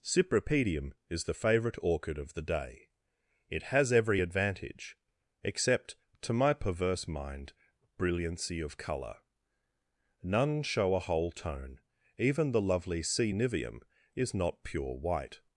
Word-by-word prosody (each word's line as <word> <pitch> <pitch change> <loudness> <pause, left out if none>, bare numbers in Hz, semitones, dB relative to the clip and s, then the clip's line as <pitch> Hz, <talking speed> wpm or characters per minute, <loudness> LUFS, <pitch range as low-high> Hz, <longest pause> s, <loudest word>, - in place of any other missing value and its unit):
Cypripedium 130 - +2 0.2
is 85 0 -3
the - - -1
favourite 115 -1 +3
orchid 80 -2 0
of 70 -2 -9
the - - -6
day. - - -5 0.6
It - - -4
has 135 -2 +4
every 110 -5 +6
advantage, 95 +2 -2 0.5
except, - - +1 0.3
to - - -3
my 135 +5 +5
perverse 90 - -2
mind 70 -3 -8 0.5
brilliancy 85 -1 -1
of 75 -1 -8
colour. - - -6 1.1
None 140 +11 +2
show 95 -8 +2
a - - +2
whole 85 0 0
tone; 65 -5 -9 0.4
even 140 +4 +3
the 115 -3 +4
lovely 90 -3 0
C. 105 +5 +2
niveum 115 +4 -1 0.3
is 125 -3 -1
not 90 -3 -1
pure 65 - -5
white. 65 - -4
95 Hz, 130 wpm, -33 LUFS, 85-120 Hz, 1.1 s, every